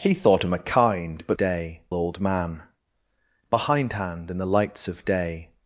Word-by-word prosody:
He 195 -1 +4
thought 135 - +5
him 90 0 0
a - - -1
kind 90 -11 +1
but - - 0
day 85 -3 -2
old 85 0 -3
man, 90 -5 -2 0.8
behindhand 110 - -1
in 90 - -6
the 95 - -3
lights 105 +2 +3
of 90 -2 -9
day. 85 -3 -2
90 Hz, 160 wpm, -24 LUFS, 85-105 Hz, 0.8 s, thought